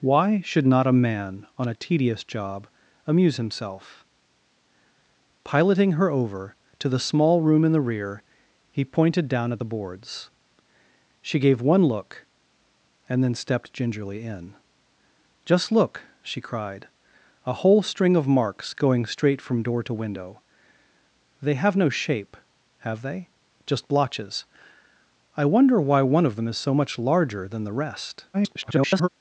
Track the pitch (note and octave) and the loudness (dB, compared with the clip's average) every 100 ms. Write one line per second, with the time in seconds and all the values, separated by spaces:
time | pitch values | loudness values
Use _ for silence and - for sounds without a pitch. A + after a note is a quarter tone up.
0 | C3 C#3+ F#3+ G#3+ - E3 C3 C3 C3 B2+ | 4 2 4 0 0 2 4 4 4 4
1 | A#2+ G#2+ G2 F#2+ - - B2 A2 - E3+ | 2 -2 -6 -12 -16 -8 -8 -8 -4 0
2 | B2 G#2+ - A2+ G2 G2 G2+ _ _ _ | 0 -4 -8 -8 -8 -10 -16 _ _ _
3 | - E3 F3+ B2+ A2 - G#2 F#2+ - - | -2 2 2 0 -8 -8 -12 -12 -18 -20
4 | _ _ _ _ _ _ _ _ _ _ | _ _ _ _ _ _ _ _ _ _
5 | _ _ _ _ - C#3+ F3+ F#3+ G3 D#3 | _ _ _ _ -2 2 2 2 2 2
6 | F#3 C#3 A#2 G2 G2 _ _ _ C#3 B2 | 0 0 -2 -6 -12 _ _ _ -4 -2
7 | - D3+ D#3 F3 D#3 D#3 D#3+ D#3+ B2 A2 | -2 2 4 4 4 4 4 2 0 -4
8 | G2+ G#2 _ _ _ _ _ - C3+ - | -6 -10 _ _ _ _ _ -6 -2 2
9 | D#3+ F3 C#3 B2 A#2+ A2+ A2 A2+ F#2+ F#2+ | 2 0 -2 -2 -2 -6 -6 -8 -8 -12
10 | A2+ - - _ _ _ _ _ _ _ | -16 -16 -18 _ _ _ _ _ _ _
11 | _ _ - D3+ C3+ B2+ B2+ F#3+ D#3+ G#2+ | _ _ -4 4 4 4 4 4 4 0
12 | - - _ _ _ _ _ _ _ _ | -8 -20 _ _ _ _ _ _ _ _
13 | _ B2+ B2+ A#2+ - A#2+ - - A#2+ G#2+ | _ 0 0 -2 -2 -4 -4 -6 -6 -6
14 | G2+ G#2 A#2 G2 F2 - _ _ _ _ | -10 -10 -10 -12 -14 -20 _ _ _ _
15 | _ _ _ _ - F3+ - A3 C#3+ - | _ _ _ _ 0 0 2 2 2 -2
16 | - _ - - - A#2 G#2 G2 - _ | -20 _ -12 -12 -8 -8 -8 -12 -18 _
17 | _ _ _ _ - B2 F#3 G#3+ - - | _ _ _ _ -10 2 6 6 4 0
18 | F#3 F3 C#3 C3+ A2 - - - C#3 B2 | 4 4 4 2 0 -4 -14 0 2 2
19 | A#2 - C#3+ C#3 - A#2+ A2+ A#2+ A2+ A2 | -2 0 0 0 -2 -2 -2 -4 -4 -6
20 | A2 F#2+ F#2 G#2+ _ _ _ _ _ _ | -6 -8 -12 -18 _ _ _ _ _ _
21 | _ _ _ _ C#3 C3+ G3 F#3+ E3 - | _ _ _ _ -4 0 0 2 0 0
22 | - A#2+ G2 - _ _ _ _ A#2 A2 | -4 -4 -6 -20 _ _ _ _ -8 -8
23 | C3 F3 F3 _ _ _ - C#3 _ C#3+ | -8 -12 -14 _ _ _ -6 -6 _ 0
24 | C3+ - G2 - - _ - _ _ _ | 0 -4 -10 -12 -14 _ -20 _ _ _
25 | _ _ _ - C#3+ G#3 C4+ A#3+ C#3 C#3 | _ _ _ -2 2 6 6 4 4 4
26 | C3 D#3 D#3 G#2+ A2+ A2+ - C#3 C#3 - | 4 4 2 0 -6 -4 0 0 0 -2
27 | A#2 F3 D3 G#2 F#2+ A2 G#2 A2 D3+ - | 0 0 0 -4 -8 -8 -6 -6 -6 -10
28 | - - _ G3 G3+ - - D3+ C3+ F#3+ | -16 -18 _ -4 -4 -6 -4 -2 0 0
29 | F3+ _ | -2 _